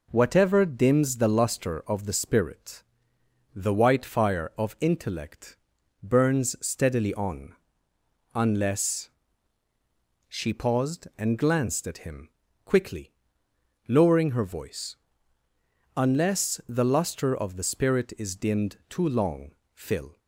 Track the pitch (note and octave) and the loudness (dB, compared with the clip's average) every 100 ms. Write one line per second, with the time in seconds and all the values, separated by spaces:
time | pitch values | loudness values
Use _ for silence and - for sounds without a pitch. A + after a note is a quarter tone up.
0 | _ A#2 A#2+ F3 G3 G3+ F#3+ A#2+ B2+ D3 | _ 2 4 4 6 4 2 4 4 4
1 | C#3+ A#2+ A2 A2 A#2 - F#2 D#2 - G#2 | 2 0 2 4 2 -2 -6 -6 -4 -4
2 | G2+ - - A#2+ D#2+ - - - _ _ | -2 -6 0 0 0 -8 -20 -20 _ _
3 | _ _ _ _ _ G2+ G2 G2+ A#2+ C3+ | _ _ _ _ _ -4 0 4 4 4
4 | - - G#2+ F2+ D#2+ - A2 - D#3+ E3+ | 0 0 0 0 -6 -6 -6 -2 0 0
5 | - E2+ D2+ - - - _ _ _ _ | -4 -8 -10 -18 -20 -20 _ _ _ _
6 | G2 B2 C3 C3+ B2+ - - - C3 B2 | 0 2 4 2 -2 -6 -8 0 0 2
7 | G#2 G2 G2+ D2 C#2+ - _ _ _ _ | -2 -2 -4 -6 -14 -20 _ _ _ _
8 | _ _ _ A#2 A2+ G#2 G2+ G2+ - - | _ _ _ -2 0 2 0 -2 -4 -6
9 | - _ _ _ _ _ _ _ _ _ | -10 _ _ _ _ _ _ _ _ _
10 | _ _ _ - A#2 G#2+ B2 A#2+ C#3 E3+ | _ _ _ -6 -6 -2 -2 0 -2 -8
11 | - - A2 A2+ D3 E3 A2+ - F2+ - | -16 -6 -2 0 2 0 -2 -6 -8 -12
12 | F2 C#2+ D2+ _ _ _ - G3 - E2+ | -14 -14 -18 _ _ _ 2 2 2 -14
13 | - _ _ _ _ _ _ _ - C3 | -14 _ _ _ _ _ _ _ 0 4
14 | E3+ E3 D#3+ B2 F#2+ F2 C#2 - - - | 6 6 2 -2 -4 -6 -12 -12 -14 -16
15 | _ _ _ _ _ _ _ _ _ - | _ _ _ _ _ _ _ _ _ -2
16 | C3 C3+ F3+ G3 - - - A#2+ B2 C#3+ | 0 2 0 0 -4 -6 -6 0 2 2
17 | E3+ - C3+ C3 G2+ F#2 - - C3 B2+ | 0 -2 -2 -2 -4 -6 -6 -2 0 0
18 | A#2+ - G#2 F#2 G#2+ G#2+ G2+ - _ - | -2 -8 -8 -4 0 0 -2 -6 _ -2
19 | E3+ A#2+ F#2+ C#2 C#2+ _ _ _ - F#2 | 0 0 -2 -4 -14 _ _ _ -6 -6
20 | C#2+ _ | -6 _